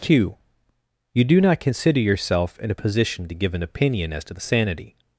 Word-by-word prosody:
Q. - - +3 0.8
You 120 - +5
do 165 +9 +6
not 185 -5 +4
consider 140 +2 +1
yourself 90 -5 0
in 110 - -5
a - - 0
position 105 -4 -2
to 85 - -10
give 95 +1 -3
an 90 - -4
opinion 90 - -2
as 75 - -7
to - - -14
the - - -17
sanity? 110 -9 -2
105 Hz, 195 wpm, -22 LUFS, 90-125 Hz, 0.8 s, do